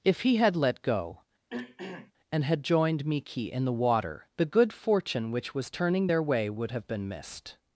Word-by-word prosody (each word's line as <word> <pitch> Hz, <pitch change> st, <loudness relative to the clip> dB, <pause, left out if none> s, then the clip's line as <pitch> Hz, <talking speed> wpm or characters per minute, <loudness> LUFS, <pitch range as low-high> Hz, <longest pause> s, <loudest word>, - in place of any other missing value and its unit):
If 190 Hz, -2 st, +3 dB
he 250 Hz, -1 st, +4 dB
had 220 Hz, -5 st, +5 dB
let 135 Hz, -6 st, +1 dB
go, 100 Hz, -10 st, -3 dB, 1.1 s
and 155 Hz, -2 st, 0 dB
had 155 Hz, -1 st, 0 dB
joined 160 Hz, -2 st, +2 dB
Miki 140 Hz, -6 st, -4 dB
in 130 Hz, +1 st, -2 dB
the 125 Hz, -, 0 dB
water, 115 Hz, -10 st, 0 dB
the 170 Hz, -, +3 dB
good 220 Hz, +8 st, +4 dB
fortune 130 Hz, -, -1 dB
which 120 Hz, -, -4 dB
was 135 Hz, -2 st, -5 dB
turning 180 Hz, +2 st, 0 dB
their 165 Hz, -2 st, +3 dB
way 120 Hz, -9 st, 0 dB
would 115 Hz, +2 st, -5 dB
have 120 Hz, -4 st, -7 dB
been 100 Hz, -4 st, -5 dB
missed. -, -, -12 dB
140 Hz, 185 wpm, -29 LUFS, 115-170 Hz, 1.1 s, had